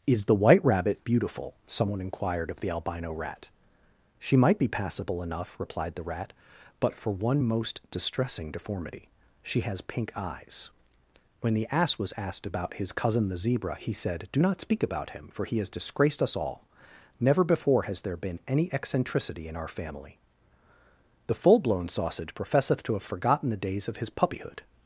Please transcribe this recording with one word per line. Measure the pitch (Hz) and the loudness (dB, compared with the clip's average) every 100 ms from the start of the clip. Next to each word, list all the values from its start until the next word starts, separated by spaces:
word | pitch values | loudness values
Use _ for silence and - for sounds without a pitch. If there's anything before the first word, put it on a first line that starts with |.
| - | 4
"Is | 117 | 2
the | - | 4
White | 104 107 185 | 6 8 6
Rabbit | 135 95 90 101 | 4 2 2 -2
beautiful?" | 117 117 101 - - _ - | 0 0 0 -6 -10 _ -8
someone | - 104 101 | -2 -2 -2
inquired | 92 - 95 87 80 | -6 -4 -4 -2 -4
of | - | -6
the | 95 | -4
Albino | 82 82 85 82 | -4 -4 -6 -8
Rat. | 80 78 - - _ _ _ _ _ _ _ | -6 -8 -10 -18 _ _ _ _ _ _ _
"She | - | 4
might | 135 127 208 | 6 8 6
be | 113 | 0
passable | - 95 - 101 87 | -2 -4 -4 -2 -4
enough," | 87 82 90 - | -4 -4 -6 -8
replied | 90 - 85 | -6 -4 -4
the | 82 | -6
Rat, | 82 82 98 - - - - _ | -8 -6 -8 -12 -20 -20 -20 _
"but | 120 | -2
for | - 110 | 0 -4
one | 95 113 143 | 0 0 2
most | 120 113 113 - _ | 2 0 -2 -8 _
distressing | - - - 127 - 78 | -4 -2 -2 -2 -4 -6
deformity. | 85 - 98 78 - - _ _ _ | -8 -6 -6 -6 -10 -16 _ _ _
She | - 120 | -2 -2
has | 113 95 | 0 -6
pink | - - 110 - | -6 -6 -4 -4
eyes!" | 92 73 - - - _ _ _ _ _ _ _ | -6 -8 -10 -10 -10 _ _ _ _ _ _ _
When | 120 | 0
the | 110 113 | 0 2
Ass | 151 175 - | 2 2 0
was | 98 - | -2 -2
asked | 95 - 98 | -4 -4 -4
about | 90 87 - | -4 -4 -2
his | 95 | -4
Cousin | - 117 113 101 | 0 2 2 0
the | 90 | 0
Zebra, | 104 123 87 76 | 0 0 -2 -6
he | - | -4
said: | 104 - 85 - | -2 -2 -2 -2
"Do | 135 | 2
not | 180 185 | 2 2
speak | - 220 | -2 0
about | 85 80 - | 0 -2 -6
him | - 76 | -12 -12
for | - 98 | -6 -2
he | 113 | -2
has | 95 | -2
disgraced | - - - 147 - | -2 -4 2 2 4
us | 127 95 | 0 0
all. | 71 - _ _ - - - _ | -4 -6 _ _ -20 -20 -20 _
Never | 123 156 | 4 4
before | 170 165 - 123 | 4 2 4 2
has | 98 95 | 2 -2
there | 101 85 | -2 -6
been | 95 85 - | -6 -8 -2
any | 139 175 | 0 0
eccentricity | 135 - 131 123 - - - 80 | -2 -2 -2 0 -2 -2 -6 -8
in | 82 | -8
our | 80 | -8
family!" | - 85 73 69 - _ _ _ _ _ _ _ _ _ _ - | -8 -8 -10 -14 -20 _ _ _ _ _ _ _ _ _ _ -4
The | |
full | 113 170 226 | 4 8 8
blown | 131 95 85 | 6 0 0
Sausage | - 82 - 82 | 0 0 -4 -6
professeth | - - 143 127 104 | -8 2 2 4 0
to | - | 0
have | 104 | -4
forgotten | - 92 120 147 135 | -4 -2 2 2 2
the | 107 | -2
days | 95 98 - | -2 -2 -2
of | - | -4
his | 113 | -8
puppyhood. | - 180 - - - - _ | 0 0 0 -12 -14 -20 _